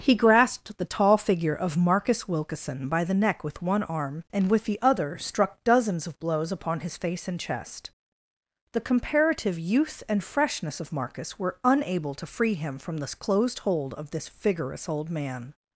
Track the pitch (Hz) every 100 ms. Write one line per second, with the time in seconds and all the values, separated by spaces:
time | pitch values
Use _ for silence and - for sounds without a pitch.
0 | - 233 226 226 254 - - - 180 -
1 | 202 214 - 180 165 - 180 151 175 190
2 | - 226 - 165 151 151 - 127 135 165
3 | 170 190 220 - 151 - 175 208 208 160
4 | 143 151 - 202 185 214 - 208 254 269
5 | 143 - - - 151 - - 247 220 170
6 | 165 - 165 156 165 185 165 165 175 -
7 | 170 175 - 175 - 123 - - - _
8 | _ _ _ _ _ _ _ 226 - 247
9 | - 294 320 311 214 170 165 240 311 -
10 | - 208 - - 294 - 156 - 156 147
11 | 123 - 147 - 185 - 247 277 - 185
12 | 147 135 156 - 226 180 156 135 - 160
13 | 139 - - 196 247 - 208 165 135 135
14 | 151 156 - _ 214 170 131 143 - 151
15 | 160 165 139 127 123 - _